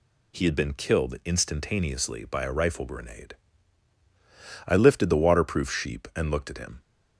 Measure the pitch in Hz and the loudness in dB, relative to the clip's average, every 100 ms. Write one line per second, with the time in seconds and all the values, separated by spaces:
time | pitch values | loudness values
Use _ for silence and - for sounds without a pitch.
0 | _ _ _ - 87 76 73 71 - 104 | _ _ _ 0 0 2 -2 -4 0 2
1 | 64 62 85 87 - 76 - 107 78 65 | 2 -6 -4 -2 -2 -4 -4 -4 -2 -4
2 | - 58 55 69 65 69 85 - 64 64 | -6 -8 -8 -6 -2 0 0 -2 -10 -10
3 | 60 62 - - _ _ _ _ _ _ | -12 -16 -18 -20 _ _ _ _ _ _
4 | _ _ _ - - - - 92 135 - | _ _ _ -20 -20 -16 0 6 6 6
5 | 90 78 82 85 82 - 69 - - 55 | 2 4 6 4 4 -2 -2 -4 -6 -10
6 | - - 78 73 - - - 60 _ _ | -10 -6 -2 -2 -4 -14 -14 -16 _ _
7 | _ | _